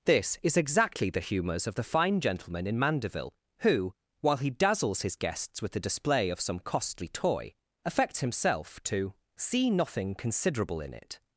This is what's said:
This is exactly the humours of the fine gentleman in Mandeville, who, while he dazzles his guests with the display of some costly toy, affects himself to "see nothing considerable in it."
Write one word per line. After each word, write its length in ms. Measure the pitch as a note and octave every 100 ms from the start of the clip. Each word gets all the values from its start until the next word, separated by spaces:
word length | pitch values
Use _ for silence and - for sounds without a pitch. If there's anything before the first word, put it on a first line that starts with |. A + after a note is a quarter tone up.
This 340 | - C3+ - -
is 160 | E3+ F3
exactly 540 | C#3+ D#3 A3+ - G2
the 80 | F2+
humours 480 | - G2 F2 E2+ A2
of 80 |
the 80 | G2+
fine 400 | A#2 D#3+ F3+ G3+
gentleman 440 | B2+ F#2 - F2 F#2
in 140 | A2+
Mandeville, 540 | C#3 D#3 G#2 D#2 C2 _ _ _
who, 340 | A3+ B2+ F#2+ - _ _
while 160 | D3 C#3
he 120 | C#3
dazzles 520 | B2+ G3 G#3+ A#2 F#2+
his 160 | F#2+ -
guests 440 | E2+ - - -
with 120 | G#2+
the 80 | G#2
display 500 | F#2+ - D3 C#3 F#2+
of 100 | F2
some 200 | - F2+
costly 480 | - C#3 - - E2+
toy, 460 | - F#3 F2+ A1+ _ _ _
affects 360 | E3+ - A#3+ -
himself 600 | B2+ - F#3 F2+ D#2 -
to 300 | - G2 G2 - _ -
"see 340 | - B3 B3+
nothing 440 | F#3 D#3+ - F#2+
considerable 680 | G2 A#2 A2 F#3+ B2+ G2+ E2
in 140 | C#2+
it." 240 | A1+ - - _